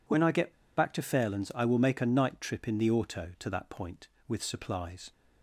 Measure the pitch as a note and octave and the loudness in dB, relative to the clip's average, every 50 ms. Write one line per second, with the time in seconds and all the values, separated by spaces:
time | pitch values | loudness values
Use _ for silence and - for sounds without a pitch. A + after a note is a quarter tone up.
0 | _ _ - D#3 E3 E3 D#3+ F3 - - _ _ _ _ _ - D#3 - - - | _ _ 4 4 4 4 4 2 -2 -2 _ _ _ _ _ 0 0 2 0 -6
1 | - - - C3+ A#2 G#2 G2 G2+ G2 - - B2 A#2+ A#2+ B2 A#2+ B2+ C3+ C3 - | -4 0 2 2 2 2 0 -2 -4 -4 -2 0 2 2 4 4 4 2 2 2
2 | B2+ A#2+ B2 C3+ C3 B2+ - - - - A2+ - - B2 G#2+ G#2+ A2+ A2+ A#2 A#2 | 0 2 4 2 2 0 -2 -6 -8 -6 -6 -6 -4 -4 0 2 2 4 4 2
3 | G#2 - - F#2+ E2+ F2 F2+ _ - A2 F#2+ F2+ - _ - - G2 E2+ F2+ - | 0 -2 -6 -8 -8 -10 -12 _ -6 -4 -4 -4 -6 _ -10 -10 -10 -10 -10 -14
4 | - _ _ _ _ - A#2 G2 - - - - - - G#2 F#2 F2 E2+ F2+ F#2 | -20 _ _ _ _ -6 -4 -4 -4 -8 -8 -8 -6 -6 -4 -4 -4 -8 -10 -14
5 | - - _ _ _ _ _ _ | -18 -18 _ _ _ _ _ _